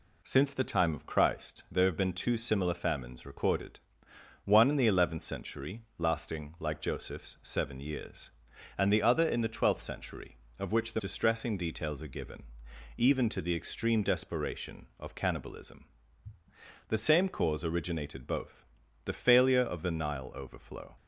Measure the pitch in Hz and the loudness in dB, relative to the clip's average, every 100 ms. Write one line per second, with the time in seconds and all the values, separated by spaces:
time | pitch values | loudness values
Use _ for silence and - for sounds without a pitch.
0 | _ _ - 131 139 - 127 101 85 73 | _ _ 2 2 4 0 0 2 2 0
1 | - - 82 - - - - 90 92 85 | -2 4 4 2 -10 -14 -4 2 4 4
2 | 92 90 - 117 - 101 90 85 87 73 | 0 0 -2 0 2 2 2 0 0 -2
3 | 62 62 69 - 98 82 53 - _ _ | -6 -10 -12 -2 0 0 -2 -14 _ _
4 | _ - - - - 104 123 147 117 92 | _ -20 -20 -14 6 6 8 4 4 4
5 | 85 82 - 65 - 73 71 113 - - | 2 0 -6 -8 -8 -8 -8 -8 -14 -2
6 | 82 78 - 78 76 80 78 76 87 76 | 0 0 -2 -6 -6 -4 -4 -2 -2 -4
7 | - 73 - - - 95 76 67 73 73 | -6 -8 -10 -10 -4 -2 -2 -4 -6 -6
8 | 50 - - _ - - - - 101 104 | -8 -14 -18 _ -20 -20 -12 0 2 4
9 | 107 127 165 120 113 - 110 95 - 58 | 4 4 2 0 -2 2 2 2 -4 -8
10 | - 62 50 - - - 95 113 113 110 | -10 -12 -12 -16 -20 -8 0 0 0 -4
11 | 98 - 113 110 120 98 85 76 78 71 | -4 0 0 2 -2 -2 -2 -2 -4 -4
12 | 73 67 65 55 - - - - - - | -6 -8 -8 -12 -14 -18 -18 -18 -16 2
13 | 120 131 117 - 85 85 - - 113 113 | 2 4 2 0 0 -2 -2 -2 2 2
14 | 101 90 - 82 71 - - 50 - - | 2 0 -2 -2 -2 -4 -10 -12 -18 -10
15 | 76 - 92 80 60 50 - - - _ | -10 -2 -2 -2 -6 -10 -12 -16 -20 _
16 | _ _ - - - - - - _ 110 | _ _ -18 -18 -20 -20 -20 -20 _ 2
17 | - 160 190 - 85 76 85 85 80 80 | 4 4 4 2 2 2 0 -2 0 -2
18 | 73 69 62 78 - - _ _ _ _ | -4 -8 -4 -4 -4 -16 _ _ _ _
19 | - - - 123 131 127 123 85 87 82 | -8 -2 6 6 6 4 2 -2 -2 -2
20 | 76 71 64 67 67 62 - 50 50 50 | -2 -4 -6 -10 -10 -12 -12 -12 -12 -18